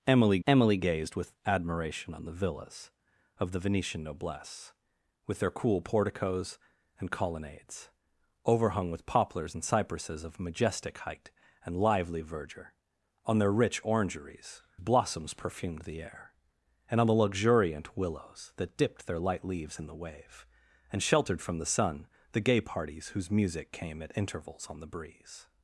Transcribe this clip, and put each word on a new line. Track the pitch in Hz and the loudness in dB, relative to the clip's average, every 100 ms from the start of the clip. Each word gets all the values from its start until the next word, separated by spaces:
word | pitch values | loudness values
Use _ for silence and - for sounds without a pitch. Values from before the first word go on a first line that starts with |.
| - | 6
Emily | 131 107 98 110 | 8 8 6 6
emily | 135 113 101 | 6 8 6
gazed | 90 80 78 - | 2 0 -2 -6
with | 87 _ - | -8 _ 0
admiration | 95 85 85 80 - - | 0 0 -2 -2 -6 -10
on | 82 | -10
the | 85 | -10
villas | 85 95 73 - - - _ _ _ _ _ | -2 -2 -2 -12 -16 -20 _ _ _ _ _
of | 92 | -2
the | 110 | 0
Venetian | 101 98 87 85 | 2 2 0 -6
noblesse, | 78 73 85 71 - - - _ _ _ _ _ - | -10 -8 -8 -8 -12 -18 -18 _ _ _ _ _ -8
with | 101 | -2
their | 95 | -2
cool | - 123 95 | 0 0 0
porticos | - 110 101 - 98 92 87 - _ _ _ _ | 2 2 2 -2 -2 -2 -6 -12 _ _ _ _
and | 92 | -8
colonnades, | - 92 80 76 76 - - - _ _ _ _ _ - | -2 -2 -2 -10 -14 -16 -18 -18 _ _ _ _ _ 4
overhung | 117 113 98 90 | 4 4 2 -2
with | 82 - | -6 0
poplars | 123 104 90 78 | 2 2 -2 -6
and | 82 | -6
cypresses | - 113 98 80 - 80 | 0 0 0 -6 -8 -10
of | 82 - | -10 -8
majestic | 87 82 117 - - - | -8 0 0 0 -10 -10
height | - 78 - _ _ _ | -12 -12 -18 _ _ _
and | - 87 | -6 2
lively | 107 104 87 82 | 4 4 0 -6
verdure; | 78 80 71 - - _ _ _ _ _ | -6 -10 -10 -16 -20 _ _ _ _ _
on | - 110 | 0 4
their | 101 | 4
rich | 104 117 - | 4 2 2
orangeries, | 110 110 92 78 71 - - - _ - | 0 2 2 -4 -14 -18 -18 -20 _ -10
blossoms | 92 123 - 85 76 | 2 2 2 -6 -10
perfumed | - - - 92 78 | -8 -8 -6 -8 -8
the | 78 80 | -10 -10
air, | 80 - - _ _ _ _ _ _ | -12 -16 -20 _ _ _ _ _ _
and | 117 | 2
on | 113 | 4
the | |
luxuriant | 110 104 95 110 120 90 78 - - | 6 4 4 6 6 4 -2 -10 -4
willows, | 92 76 - - - | -4 -4 -14 -18 -18
that | - 90 - | -8 -8 0
dipped | 143 - - | -2 -2 -8
their | 85 | -2
light | 92 90 | -2 -2
leaves | 90 90 78 - | -4 -6 -6 -10
in | 76 | -12
the | |
wave, | 80 82 78 - - - _ _ _ _ | -10 -12 -12 -20 -20 -20 _ _ _ _
and | 101 | -4
sheltered | - 156 - 87 | 2 2 4 -4
from | - 82 | -2 -4
the | |
sun | 82 - 98 71 - _ _ | -2 0 0 -2 -14 _ _
the | 117 | 0
gay | 104 120 | 4 2
parties | - 98 76 78 - | 2 -6 -6 -10 -8
whose | 101 87 | -6 0
music | 104 98 80 - | 2 2 -2 -10
came | - 85 78 | -10 -10 -10
at | 78 - | -6 -4
intervals | 98 85 - - - | -4 -6 -12 -16 -14
on | 71 | -12
the | 80 | -12
breeze. | 85 78 _ - - - _ | -12 -12 _ -20 -20 -20 _